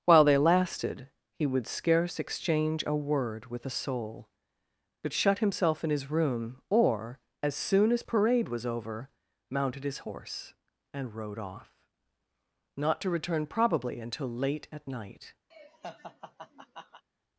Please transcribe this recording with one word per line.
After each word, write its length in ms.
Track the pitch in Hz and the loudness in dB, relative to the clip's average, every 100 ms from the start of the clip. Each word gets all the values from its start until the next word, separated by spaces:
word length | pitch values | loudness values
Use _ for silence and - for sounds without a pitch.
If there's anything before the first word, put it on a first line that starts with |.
While 180 | - 165 | 10 8
they 140 | 147 139 | 10 6
lasted, 720 | 156 180 185 - 113 92 131 _ _ _ | 6 4 2 -2 -4 -6 -12 _ _ _
he 80 | |
would 220 | 147 131 113 | 0 0 -2
scarce 520 | - - 165 175 - | -4 2 2 2 -6
exchange 640 | - - - 156 156 156 | -6 -4 0 2 2 -2
a 100 | - | -2
word 520 | 151 143 147 120 110 120 | -2 0 0 0 -6 -8
with 180 | 120 | -8
a 40 | 139 | -6
soul, 600 | - - 127 110 113 110 _ _ _ _ _ _ _ | -6 -4 -4 -4 -10 -16 _ _ _ _ _ _ _
but 100 | 151 | -6
shut 260 | - 202 196 | 0 0 2
himself 440 | 202 - 170 160 | 0 2 0 0
in 60 | 156 | 0
his 220 | 147 135 | -2 0
room, 500 | 156 156 120 113 127 _ | 0 2 0 -4 -10 _
or, 500 | 226 170 107 113 131 _ _ | 4 4 2 -6 -12 _ _
as 120 | 147 | -4
soon 360 | - - 196 214 | -4 2 4 4
as 120 | 233 | 2
parade 460 | - 226 220 247 160 | 0 2 4 2 0
was 160 | 117 | -2
over, 440 | 120 117 113 110 127 _ _ _ _ | -2 -4 -4 -8 -10 _ _ _ _
mounted 340 | 139 135 135 | -2 -2 -2
his 160 | 143 135 | -6 -6
horse 560 | - 92 - - - _ _ _ _ | -8 -10 -10 -14 -14 _ _ _ _
and 220 | 143 127 | -8 -8
rode 240 | 107 107 104 | -6 -8 -6
off, 360 | 98 92 - _ _ _ _ _ _ _ _ _ _ - | -8 -10 -16 _ _ _ _ _ _ _ _ _ _ -4
not 240 | 151 - | -2 0
to 80 | 190 | 0
return 360 | 170 - 165 151 | -2 -2 -2 -2
probably 540 | - 226 160 127 123 | 0 2 2 -2 -6
until 300 | 117 - 131 | -10 -6 -6
late 380 | 120 135 151 - | -2 -2 -4 -8
at 160 | 151 - | -12 -10
night. 460 | 127 101 - - _ _ - - _ 180 - 175 _ 160 _ 160 180 - 165 - 160 _ _ _ | -10 -10 -14 -20 _ _ -20 -20 _ -16 -14 -18 _ -20 _ -20 -20 -20 -20 -20 -20 _ _ _